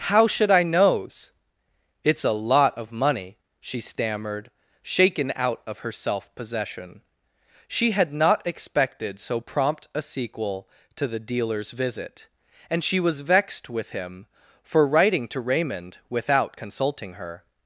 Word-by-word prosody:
"How 215 +3 +7
should 215 -1 +2
I 185 -3 +8
knows? 175 - +2 0.7
It's 155 +1 +3
a - - +3
lot 125 +6 +4
of 115 -1 -10
money," 115 -6 -1 0.2
she 125 - -6
stammered, 105 0 -4 0.3
shaken 175 -7 +3
out 125 -2 -1
of 110 - -8
her 115 - -6
self 100 -2 -3
possession. 105 -6 -7 0.6
She 235 0 +2
had 190 -7 +2
not 155 +8 +3
expected 135 - -2
so 115 +2 -2
prompt 140 +5 -2
a 150 - -2
sequel 110 -8 -4 0.3
to 145 - -2
the 115 -4 -5
dealer's 110 -2 -3
visit, 125 -1 -6 0.4
and 165 +1 0
she 185 +4 +4
was 170 -4 +1
vexed 185 0 +2
with 115 -2 -5
him 90 +1 -9 0.4
for 155 -2 +4
writing 155 - +4
to 135 +1 -5
Raymond 125 - -2
without 125 +3 +1
consulting 110 -3 -4
her. 85 -2 -11
125 Hz, 145 wpm, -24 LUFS, 110-155 Hz, 0.7 s, I